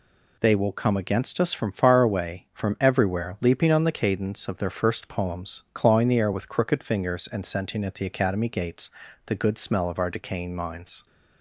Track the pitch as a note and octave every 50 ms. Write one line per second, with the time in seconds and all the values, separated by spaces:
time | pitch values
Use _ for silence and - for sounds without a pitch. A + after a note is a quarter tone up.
0 | _ _ _ _ _ _ _ _ - A2 G#2+ G2 G2 G2+ - - - A2+ G2+ G2
1 | F#2+ - G2+ A2+ B2+ - - - F3+ - - - A2+ G2+ - - - B2+ B2+ B2
2 | B2+ A2+ G2+ F2+ F2 E2+ E2+ F#2 _ _ _ - - G#2 G2+ _ C3+ C3+ B2+ C3
3 | A2 F#2+ F2+ F2 E2+ F#2 G2 - B2 B2 C3 - E3 D#3+ D#3 D#3 D#3+ E3 D#3 -
4 | - G2+ G2 F#2 G2 F#2+ G2 - - - F#2 - G2+ F#2 - - - A2+ A2+ -
5 | - _ - - G2 F2+ E2+ F2+ F#2 - - - _ _ _ - - A#2 A2 A2+
6 | A#2 B2 B2 A#2 G#2+ G#2 F#2+ F#2+ - _ - - A2+ - D3 C#3 - - A2+ G2+
7 | F2+ F2+ F2+ F2 - - - G#2 F#2+ - - G2+ G2 - - G#2+ G2+ F#2+ - -
8 | G2 F#2+ - - G2 F#2 F#2+ G#2 A#2 A#2 - G2+ F2 E2+ - - - - _ -
9 | - - - _ _ - A2 G2 - G#2+ G#2+ - - - A2+ G2 F2 F2 E2+ -
10 | F2+ F2+ F2 F2+ - - F#2+ F2+ F2 F2 F2+ F2+ E2+ E2 E2 E2+ F2 - - -
11 | - _ _ _ _ _ _ _